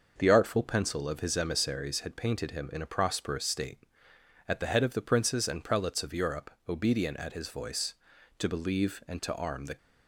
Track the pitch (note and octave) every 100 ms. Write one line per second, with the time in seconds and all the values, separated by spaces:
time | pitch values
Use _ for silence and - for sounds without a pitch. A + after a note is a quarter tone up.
0 | _ - F#2+ G#2+ - A2+ - G#2+ G2 D2+
1 | C#2+ D#2+ F2 F2 E2 D2 - C#2 C#2+ -
2 | F2+ - A#2 A2+ D2+ D2+ C#2+ D#2 D#2 -
3 | F#2 - - C2+ - - C2 - _ _
4 | - - _ - - F#2 F2 A2 B2+ -
5 | - A#2+ A2+ B2 A2 D#2+ - A2 F2+ -
6 | D2+ E2+ F2 D2 - _ - E2+ G#2+ A2+
7 | E2 C#2+ D#2+ E2 D#2 - - - - -
8 | _ - - _ F2 E2+ E2+ F#2+ G2 -
9 | - E2+ - - E2+ C2+ C#2+ C#2+ _ _